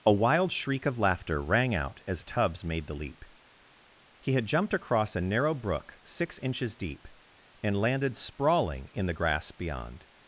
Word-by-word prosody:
A 110 - +9
wild 150 - +5
shriek 135 -1 -1
of 135 -4 -1
laughter 90 -7 +1
rang 115 - +3
out 70 -6 -4
as - - -2
Tubbs 85 +4 0
made 80 -3 -4
the 75 - -6
leap. 75 -2 -10 1.0
He 135 - -1
had 125 -5 +2
jumped 180 - +2
across 110 - +1
a - - 0
narrow 120 - +2
brook 105 -9 -5
six 170 +1 -1
inches 125 -3 -3
deep 80 -8 -8 0.5
and 100 -1 +1
landed 135 +2 +1
sprawling 130 - +1
in 95 - -1
the 85 - 0
grass 80 0 0
beyond. 65 -8 -8
105 Hz, 170 wpm, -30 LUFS, 85-130 Hz, 1.0 s, A